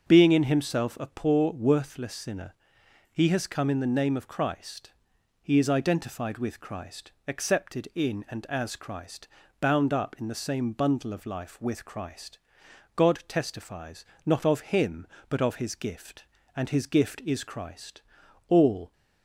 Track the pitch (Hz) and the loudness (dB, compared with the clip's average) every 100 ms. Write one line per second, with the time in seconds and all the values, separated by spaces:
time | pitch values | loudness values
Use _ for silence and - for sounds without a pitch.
0 | _ 170 170 160 135 147 143 127 117 - | _ 8 10 6 4 2 0 -4 -4 -6
1 | 143 - 156 151 156 151 117 147 139 - | -14 -4 2 4 2 0 2 2 0 -10
2 | 120 - - 98 92 _ _ _ _ _ | -12 -10 -10 -10 -12 _ _ _ _ _
3 | _ - 165 185 - - 139 135 127 131 | _ 0 2 2 -2 -2 0 0 0 2
4 | 139 135 - - 135 - - - - _ | 0 -2 -6 -4 -4 -4 -14 -18 -20 _
5 | _ _ _ _ - 143 139 139 135 170 | _ _ _ _ 2 2 4 2 2 0
6 | - - 113 110 120 - - 95 92 - | -2 -6 -6 -4 -6 -6 -12 -10 -10 -16
7 | - _ - 135 - 196 - 127 - 175 | -20 _ -10 -8 0 -2 -2 -10 -8 -4
8 | 143 104 - 113 - 139 117 - - 95 | -2 -2 -8 -12 -6 -6 -6 -8 -12 -14
9 | 82 - - - _ _ 139 147 139 135 | -14 -18 -20 -20 _ _ 0 2 2 0
10 | 98 - 110 117 - 135 120 110 143 135 | -4 -8 -8 -8 -6 -4 -4 0 0 0
11 | 117 101 110 92 90 - 120 110 - - | -2 -8 -8 -10 -10 -8 -6 -6 -10 -12
12 | 87 - - - _ _ - - _ - | -12 -14 -20 -20 _ _ -20 -20 _ 2
13 | 165 170 - 170 - - - 90 80 85 | 2 2 -4 -6 -6 -12 -14 -14 -14 -16
14 | - _ - 156 160 147 - 196 120 82 | -20 _ 0 2 2 0 0 0 0 -4
15 | - - _ 139 123 - 117 - 110 87 | -16 -20 _ -2 -2 -2 -8 -6 -8 -10
16 | - - _ _ _ - 131 143 - 156 | -18 -20 _ _ _ -8 -2 -2 2 2
17 | 139 - - 131 - - 85 87 - - | 2 -4 -6 -6 -6 -10 -12 -14 -20 -20
18 | _ _ _ _ _ 175 139 95 85 _ | _ _ _ _ _ 6 6 4 -10 _
19 | _ _ | _ _